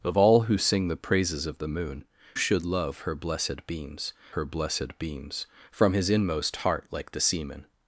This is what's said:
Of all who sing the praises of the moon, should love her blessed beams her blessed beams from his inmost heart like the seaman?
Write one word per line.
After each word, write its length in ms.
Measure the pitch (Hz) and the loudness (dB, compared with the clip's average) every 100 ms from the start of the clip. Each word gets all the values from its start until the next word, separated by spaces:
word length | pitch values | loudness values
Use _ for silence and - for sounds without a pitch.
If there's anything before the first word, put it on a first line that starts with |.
Of 140 | 90 87 | 0 4
all 240 | 101 117 | 8 6
who 160 | 113 98 | 6 2
sing 300 | - 101 92 | 4 2 0
the 100 | 80 | -4
praises 480 | - 95 90 78 | 0 2 2 -2
of 140 | 76 71 | -6 -6
the 80 | 78 | -6
moon, 380 | 78 80 67 - _ - | -4 -4 -8 -14 _ -10
should 320 | - - 92 | -4 2 2
love 360 | 87 90 78 71 | 2 -2 -2 -4
her 140 | - | -8
blessed 520 | 76 82 80 - 65 - | -6 -4 -4 -4 -4 -6
beams 460 | 82 71 73 - _ - | -8 -8 -10 -10 _ -8
her 140 | - | -6
blessed 540 | 71 76 78 - 67 - | -4 -4 -4 -4 -6 -6
beams 480 | 80 69 69 - - - - | -8 -6 -10 -10 -12 -18 -20
from 240 | - 101 | 2 4
his 160 | 98 90 | 4 4
inmost 460 | 107 98 78 - - | 2 2 0 -2 -2
heart 300 | 95 82 - | 0 -2 -4
like 220 | 76 - | -8 -6
the 80 | - | -2
seaman? 440 | - 87 73 71 - _ | 0 0 -6 -10 -16 _